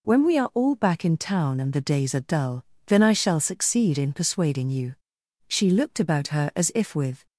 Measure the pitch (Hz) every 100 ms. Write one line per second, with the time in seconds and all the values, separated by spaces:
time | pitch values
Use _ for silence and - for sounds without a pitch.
0 | - 247 311 311 247 240 262 277 196 165
1 | 175 160 - 196 147 131 135 139 135 143
2 | 135 139 131 160 131 123 _ - - 202
3 | 214 208 208 165 - 185 - 240 220 143
4 | 139 - 170 - 160 139 127 135 123 -
5 | _ _ _ _ _ - 196 190 294 -
6 | 165 147 143 151 147 - 175 226 208 151
7 | 135 131 _